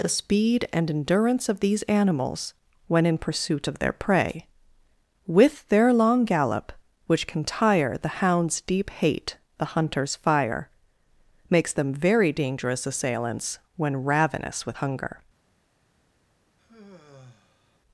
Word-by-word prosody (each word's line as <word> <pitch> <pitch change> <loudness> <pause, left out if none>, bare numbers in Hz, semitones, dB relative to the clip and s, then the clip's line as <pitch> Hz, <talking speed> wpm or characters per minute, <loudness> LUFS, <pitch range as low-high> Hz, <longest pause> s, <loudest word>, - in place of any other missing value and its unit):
The - - -1
speed 225 +3 +1
and 165 -1 0
endurance 210 - +1
of 220 -4 -1
these 205 +2 0
animals, 190 -11 0 0.3
when 165 0 +3
in 165 -1 +2
pursuit 155 -2 -3
of - - -6
their - - 0
prey, - - 0 0.8
"With 260 - +5
their 225 +4 +6
long 235 +1 +4
gallop, 140 - -1 0.3
which 165 -1 +1
can 155 - -5
tire 180 - +2
The 160 +3 -6
hound's 175 -3 +2
deep 190 +2 -2
hate, - - -2 0.2
the - - -6
hunter's 145 -4 -1
fire," 150 -4 0 0.8
makes 170 -3 +3
them 140 -3 -1
very 180 +4 +3
dangerous 130 -4 -3
assailants, 120 -3 -4 0.2
when 145 -6 -3
ravenous 150 +1 -1
with 115 - -9
hunger. 135 -3 -6
165 Hz, 120 wpm, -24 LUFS, 140-205 Hz, 0.8 s, their